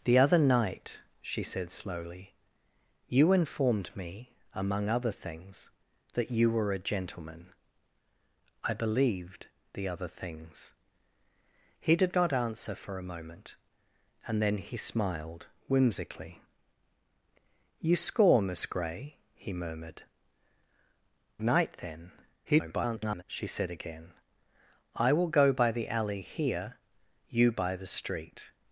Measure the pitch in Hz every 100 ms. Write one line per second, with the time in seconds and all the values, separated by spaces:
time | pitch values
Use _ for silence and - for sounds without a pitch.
0 | - 123 143 170 143 123 104 - - -
1 | _ _ - - 101 101 87 - 101 87
2 | 85 90 95 _ _ _ _ _ _ _
3 | _ 127 160 190 160 - 131 107 90 101
4 | 87 98 123 _ _ 98 98 101 104 120
5 | 120 - 87 80 95 92 - _ _ _
6 | _ - 113 113 117 113 104 98 - 98
7 | 92 - 80 82 92 _ _ _ _ _
8 | _ _ _ _ _ _ - 110 113 113
9 | 135 92 87 - - _ _ - 95 87
10 | 87 - 90 80 80 - - _ _ _
11 | _ _ _ _ _ _ _ _ - 165
12 | 180 208 175 131 117 110 - - - 95
13 | 90 85 80 87 - - _ _ _ _
14 | _ _ - 110 107 104 - 120 - 117
15 | 101 82 80 85 - _ - 135 127 -
16 | 85 - 82 87 _ _ _ _ _ _
17 | _ _ _ _ _ _ _ _ 160 170
18 | - - 196 123 95 90 - 92 82 87
19 | 143 _ _ _ - 90 85 80 80 -
20 | - _ _ _ _ _ _ _ _ _
21 | _ _ _ - 110 151 170 - 87 80
22 | 85 - _ _ - 151 82 92 120 113
23 | 107 90 - - 104 - 90 87 85 80
24 | 87 _ _ _ _ _ _ _ _ -
25 | 120 151 175 151 143 131 120 117 - 113
26 | 107 101 - - 147 87 104 - _ _
27 | _ _ _ 117 120 113 90 92 95 -
28 | - 87 78 - - _ _